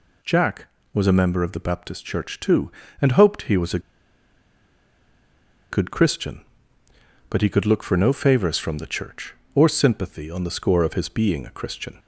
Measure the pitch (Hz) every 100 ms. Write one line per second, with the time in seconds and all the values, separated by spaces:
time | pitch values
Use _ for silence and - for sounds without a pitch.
0 | _ _ - 165 143 - - _ _ 104
1 | 98 92 90 87 87 92 90 87 - 85
2 | - 90 - - - 151 73 - - -
3 | 135 131 208 - - 98 87 90 - _
4 | _ _ _ _ _ _ _ _ _ _
5 | _ _ _ _ _ _ _ - 90 -
6 | - - 76 80 _ _ _ _ _ _
7 | _ _ _ 95 104 101 104 107 - 90
8 | 104 139 139 127 92 76 - 76 80 -
9 | - - - - _ - 156 - 131 110
10 | 90 - 78 87 87 - - 90 80 -
11 | 85 - 110 76 62 - - - - -